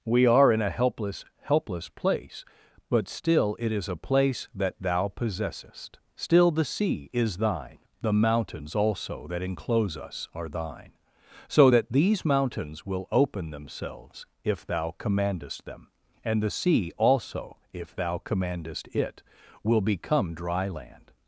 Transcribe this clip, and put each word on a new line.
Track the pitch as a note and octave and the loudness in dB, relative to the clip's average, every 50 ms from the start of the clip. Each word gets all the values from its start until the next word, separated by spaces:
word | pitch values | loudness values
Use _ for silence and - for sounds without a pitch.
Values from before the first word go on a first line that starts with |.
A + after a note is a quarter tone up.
| _ | _
We | A2+ A#2 B2 B2+ | 2 4 4 6
are | A#2+ A#2 C3+ C#3 B2+ | 6 6 6 6 6
in | A2+ A2 G#2+ | 4 2 0
a | G2 | -2
helpless | - - B2 B2+ - - A2 G2+ F#2+ - - - _ _ - | 0 0 0 0 0 -2 -6 -6 -6 -8 -14 -20 _ _ -2
helpless | - C#3+ D#3 _ - F#2 E2+ - - | 0 0 0 _ -2 -6 -6 -6 -10
place, | _ - - F#3 F#3 - - - - - - _ _ _ _ _ _ - _ _ | _ -4 -2 -2 -2 -2 -6 -12 -16 -18 -18 _ _ _ _ _ _ -20 _ _
but | B2 A2+ G2 | 0 0 0
still | - - - - D#3+ E3+ D#3 A2+ G#2 G#2 - | -2 -12 -4 0 2 2 4 2 2 -2 -2
it | A#2 A2+ | -2 -2
is | A2 G#2 F#2 | -2 -2 -2
a | G2+ F#2 | -4 -6
place | - - - C3+ C3+ C#3 C#3 B2 - - - - | -6 -2 0 2 2 4 2 0 -4 -10 -12 -4
that | F#2+ F#2+ F#2 - _ | -2 -2 -2 -2 _
thou | F#2 F2+ F2 F2 G2 G2+ | -2 0 0 0 0 -2
possessest; | - - B2 A2+ F#2 F2+ - - - - - - - - - - - _ _ _ _ | -4 -4 -4 -4 -2 -2 -4 -4 -4 -8 -18 -18 -18 -18 -18 -18 -20 _ _ _ _
still | - - - E3 F3 F3 F3 | -14 0 4 6 6 6 6
the | D#3 D#3 D3+ | 4 0 -2
sea | - - - G#3 F#3+ B2+ D#2+ C#2+ - - | -2 -2 -2 0 0 0 -2 -4 -4 -2
is | A#2+ A#2+ A2 F2 | 0 0 0 0
thine, | F#2 A2 G#2+ F#2 D#2 C2 A#1+ - - _ _ _ _ | 0 0 0 0 -2 -6 -12 -16 -20 _ _ _ _
the | - A2 G#2 | 0 2 4
mountains | G#2 A2 A2+ A2+ A#2 A2+ - - E2 D2 D#2 - | 4 4 4 4 2 0 -2 -8 -10 -10 -4 0
also | G#2+ G#2 A2 G#2+ - - - D#2 C2 - | 0 2 2 0 -2 -6 -8 -8 -8 -6
that | D#2 F2 F2 F2+ | -6 -4 -4 -2
enclose | F#2 F#2 - - - A#2 A#2 A2 F#2+ D#2 | -4 -6 -6 -2 0 2 2 2 0 -2
us | D2 - - - - - - _ | -8 -10 -10 -12 -12 -14 -10 _
are | F2 E2+ D#2+ | -8 -8 -6
thine; | D2+ E2+ D#2+ D#2+ - - - - _ _ _ _ _ _ _ _ - - - | -4 -4 -6 -6 -8 -12 -16 -20 _ _ _ _ _ _ _ _ -20 -20 -16
so | _ - D#3 C#3 | _ 6 8 8
that | C3 B2 A#2 A2 _ | 8 8 6 2 _
these | A2+ C#3 E3 G3 G#3+ F#3 - | 2 2 4 4 2 0 2
mountains | D#3 C#3 C3+ C3+ B2+ - A2 E2 D2 D2+ - - | 0 2 2 0 -2 -4 -6 -8 -8 -10 -10 -6
will | G2 F#2+ F#2 F#2+ _ | -4 -4 -4 -4 _
open | G#2+ A#2+ C#3+ C#3 - G2+ E2+ D#2+ | 2 2 2 2 0 -6 -6 -6
themselves | D#2+ D2+ D2 C2+ - - - D#2 A#1+ A#1 A#1 - - - - _ _ _ _ | -8 -10 -12 -12 -10 -8 -8 -8 -8 -12 -16 -18 -20 -20 -20 _ _ _ _
if | G#2+ G2+ - - | -2 -2 -2 -4
thou | - F2+ E2 D#2+ E2 - _ | -4 -4 -2 -2 -4 -6 _
commandest | - A2 G2 G2+ G2+ G2+ F#2+ E2+ - - - - _ | -2 0 0 2 2 0 -2 -4 -6 -10 -12 -12 _
them, | - - - - _ _ _ _ _ _ _ _ | -14 -14 -14 -16 _ _ _ _ _ _ _ _
and | A2+ A2 A2 | -2 0 0
the | G#2+ G#2 | 0 -2
sea | - - - F3+ E3 A#2+ F#2 E2 - | -4 0 2 2 2 2 2 -2 -2
also, | - A2+ A#2+ C3+ B2 - - - D2+ - - - _ _ _ - | 2 2 2 2 2 -2 -8 -8 -8 -10 -10 -16 _ _ _ -10
if | F2 F2 - - | -10 -10 -8 -6
thou | - F2+ E2+ F2 F2 | -6 -4 -4 -4 -6
commandest | _ - A2 F#2+ F#2 F2+ F2+ F2 D#2+ E2 D#2+ - - - - | _ -4 -2 -2 -2 -2 -4 -6 -8 -8 -10 -10 -14 -6 -4
it, | - - - - - _ _ _ - - - - - _ | -4 -4 -4 -6 -16 _ _ _ -20 -20 -20 -20 -6 _
will | G#2+ A2+ A2 | 0 2 2
become | G2 G#2+ G#2 F#2 - - D3+ C#3+ G#2 E2 E2 | 2 0 -2 -2 0 0 0 0 0 -2 -6
dry | D#2 E2+ F2 F2 F#2 F#2+ G2+ | -6 -4 -4 -2 -2 -2 -4
land. | F2 - B1 A#1 G#1+ - _ - _ _ _ | -6 -8 -10 -14 -20 -20 _ -20 _ _ _